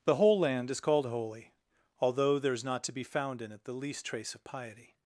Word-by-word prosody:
The - - +6
whole 210 0 +7
land 130 -6 +1
is 135 - -2
called 150 -2 +3
'holy,' 115 -2 -7 0.5
although 140 +3 +3
there 140 -2 +1
is 120 -1 -4
not 130 -2 -3
to - - -2
be 130 0 -7
found 135 -2 -4
in 110 -2 -9
it 105 0 -19
the 125 - -8
least 140 +2 -7
trace 110 - -5
of - - -20
piety. 120 -3 -13
130 Hz, 240 wpm, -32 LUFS, 120-140 Hz, 0.5 s, whole